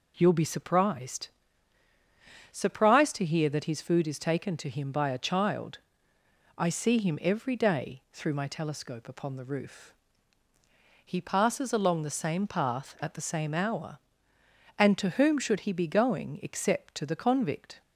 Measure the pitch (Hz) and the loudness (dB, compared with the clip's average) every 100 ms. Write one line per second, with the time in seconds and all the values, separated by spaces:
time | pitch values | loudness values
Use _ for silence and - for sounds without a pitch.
0 | _ - 180 165 156 147 - 180 202 147 | _ 4 6 6 0 -4 0 2 2 -2
1 | 127 - - _ _ _ _ _ _ _ | -10 -12 -14 _ _ _ _ _ _ _
2 | _ _ - - - - 185 - 214 254 | _ _ -20 -20 -20 -4 -4 4 8 8
3 | 302 - 165 165 151 147 156 156 - 175 | 6 0 0 2 2 0 -2 -6 2 2
4 | 160 139 - 165 - 165 147 143 139 143 | 2 -4 -2 -2 -2 -6 -6 -6 -4 -2
5 | 143 127 - 185 202 123 113 - _ _ | -2 -2 -2 0 0 -2 -8 -16 _ _
6 | _ _ _ _ _ - 170 - 226 233 | _ _ _ _ _ -2 -2 0 2 2
7 | 196 147 170 214 - 247 220 151 - 131 | 2 0 0 0 -4 0 2 2 -4 -12
8 | _ - 165 143 139 - 151 143 - 117 | _ -6 -4 -2 -4 -6 -8 -8 -10 -12
9 | - - 143 131 127 139 113 - - _ | -12 -10 -10 -8 -8 -8 -8 -16 -20 _
10 | _ _ _ _ _ _ _ _ _ _ | _ _ _ _ _ _ _ _ _ _
11 | _ 180 - 190 226 - 262 226 190 170 | _ -8 -2 2 2 0 -4 2 2 0
12 | 151 - 165 170 202 180 135 123 - - | -4 -4 -4 -2 -4 -2 -2 -2 -8 -10
13 | - - - 165 156 156 214 190 - 151 | -10 -8 -6 -4 -4 -4 -4 -6 -8 -16
14 | _ _ _ _ _ _ - - 208 190 | _ _ _ _ _ _ -20 4 6 6
15 | 190 - 294 294 - 202 - 180 170 202 | 0 4 4 4 0 -2 0 -2 2 2
16 | 240 190 - 143 - - - 175 - - | 2 0 -6 -10 -10 -4 0 -2 -4 -10
17 | 147 160 240 269 185 - - - _ | -6 -2 0 2 0 -4 -10 -20 _